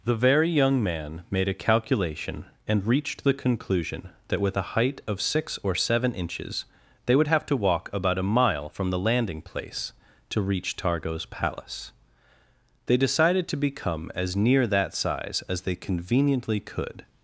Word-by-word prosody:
The 120 0 +1
Very 135 +8 +5
Young 135 -5 +4
Man 80 -3 -4
made 95 -1 0
a 95 - +1
calculation 100 -6 0 0.2
and 105 -1 +1
reached 140 +5 0
the 140 -1 +4
conclusion 110 - -2 0.2
that - - 0
with 100 -1 0
a 95 - -2
height 125 +5 +1
of 100 -3 -3
six 155 +11 0
or 95 -3 -1
seven 120 +6 +2
inches 90 -3 -5 0.4
they 125 - +5
would 150 +2 +5
have 155 0 +3
to 145 - +2
walk 95 -7 +1
about 95 -2 +1
a 95 - -1
mile 100 -8 +2
from 95 +3 -3
the 90 - -1
landing 110 -7 0
place - - -6 0.4
to - - 0
reach 95 -2 -1
Targo's 80 -3 -2
palace. - - -6 0.9
They 125 - +5
decided 165 +7 +4
to 150 - -2
become 90 - -3
as 90 +1 -2
near 125 +4 +5
that 100 -1 +1
size - - -2
as 90 -1 -2
they 95 -1 -2
conveniently 115 +5 0
could. - - -7
105 Hz, 165 wpm, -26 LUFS, 90-130 Hz, 0.9 s, Very